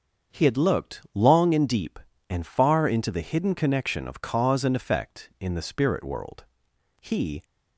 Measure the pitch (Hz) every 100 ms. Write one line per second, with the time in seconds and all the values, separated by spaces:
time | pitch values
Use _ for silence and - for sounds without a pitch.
0 | _ _ _ - 147 117 180 110 - -
1 | - 98 117 165 175 156 143 113 82 -
2 | - _ _ 90 85 - 135 160 151 113
3 | 110 87 - 160 190 180 147 135 - -
4 | 65 - - 117 127 135 135 127 - 90
5 | - - - _ 92 87 - - 139 87
6 | 67 64 - - - _ _ _ _ _
7 | - 214 90 73 _ _ _